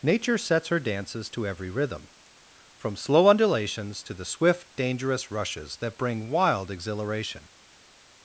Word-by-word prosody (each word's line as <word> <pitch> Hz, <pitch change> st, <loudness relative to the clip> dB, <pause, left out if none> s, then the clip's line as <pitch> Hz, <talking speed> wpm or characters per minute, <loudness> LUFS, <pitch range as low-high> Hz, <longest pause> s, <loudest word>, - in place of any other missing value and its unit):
Nature 235 Hz, +1 st, +3 dB
sets 165 Hz, -4 st, +1 dB
her 170 Hz, -, +3 dB
dances 110 Hz, -, -5 dB
to 115 Hz, -, -5 dB
every 95 Hz, -2 st, -6 dB
rhythm, 135 Hz, +7 st, -4 dB, 0.7 s
from 105 Hz, -, -6 dB
slow 155 Hz, -, +6 dB
undulations 110 Hz, -, +4 dB
to -, -, -10 dB
the 90 Hz, 0 st, -11 dB
swift, 175 Hz, -, +1 dB
dangerous 130 Hz, 0 st, -1 dB
rushes 100 Hz, -8 st, -5 dB
that 115 Hz, -1 st, -6 dB
bring 120 Hz, -2 st, -3 dB
wild 125 Hz, -, +2 dB
exhilaration. 105 Hz, +3 st, -5 dB
115 Hz, 140 wpm, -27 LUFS, 105-160 Hz, 0.7 s, slow